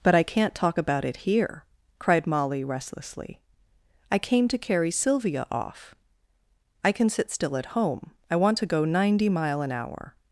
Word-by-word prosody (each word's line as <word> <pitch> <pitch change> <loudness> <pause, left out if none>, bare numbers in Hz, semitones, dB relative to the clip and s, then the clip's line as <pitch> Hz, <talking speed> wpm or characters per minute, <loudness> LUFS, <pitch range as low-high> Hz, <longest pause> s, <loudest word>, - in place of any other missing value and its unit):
"But 180 -1 +7
I 170 - +7
can't 215 +4 0
talk 170 -1 0
about 140 -4 0
it 125 - -4
here!" 215 +4 0 0.3
cried 175 -3 +3
Molly 140 -4 -1
restlessly. 130 -1 -9 0.7
"I 195 - +3
came 245 +4 +2
to 255 - -1
carry 170 -7 0
Sylvia 225 - 0
off. - - -7 0.9
I 195 - +5
can 225 +1 +2
sit 225 - -2
still 145 -6 -2
at 130 - -7
home. 175 - -2 0.2
I 165 - +1
want 205 +5 +4
to 220 - -1
go 160 -4 +1
ninety 205 +6 +3
mile 155 -5 -1
an 140 -2 -4
hour! 120 -1 -8
170 Hz, 175 wpm, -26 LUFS, 145-210 Hz, 0.9 s, But